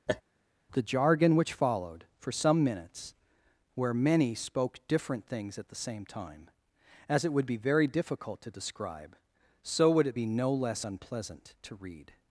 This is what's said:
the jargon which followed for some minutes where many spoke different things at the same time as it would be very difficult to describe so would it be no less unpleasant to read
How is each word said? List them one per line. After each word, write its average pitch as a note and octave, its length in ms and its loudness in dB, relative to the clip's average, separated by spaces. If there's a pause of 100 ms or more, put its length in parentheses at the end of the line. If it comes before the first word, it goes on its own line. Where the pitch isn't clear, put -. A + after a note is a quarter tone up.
(720)
the B2+ 100 2
jargon D#3 520 4
which D#3+ 180 2
followed F2+ 520 -2 (120)
for - 140 -8
some D#3 320 4
minutes G2+ 520 -4 (600)
where B2+ 180 0
many C3 420 4
spoke - 520 -4
different C#3+ 400 -2
things G#2 320 -8
at G2+ 100 -14
the - 60 -20
same G#2+ 320 -10
time D#2 420 -14 (600)
as D3 160 2
it D#3+ 80 -2
would C#3 140 2
be B2 100 -2
very C#3 320 2
difficult B2+ 540 -6
to A#2 80 -12
describe E2+ 680 -12 (460)
so E3 280 4
would D#3 160 4
it A#2 80 -6
be A#2 140 -4
no B2 260 0
less B2 320 -4
unpleasant G2+ 800 -10
to A2 140 -14
read F2 360 -16 (180)